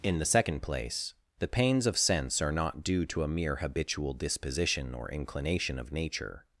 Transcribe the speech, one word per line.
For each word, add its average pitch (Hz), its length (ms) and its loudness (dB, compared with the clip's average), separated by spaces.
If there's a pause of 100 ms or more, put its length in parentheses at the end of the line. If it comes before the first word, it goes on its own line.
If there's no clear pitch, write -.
In 92 140 2
the 80 80 0
second 90 380 4
place, 64 500 -4 (240)
the 90 100 -2
pains 127 380 2
of 107 100 2
sense 73 460 2
are 76 100 2
not 78 320 0
due 90 220 2
to 82 160 -2
a 76 60 2
mere 78 300 0
habitual 73 580 -2
disposition 69 800 -2
or 60 160 -8
inclination 73 640 -2
of 64 140 -6
nature. 76 540 -4 (140)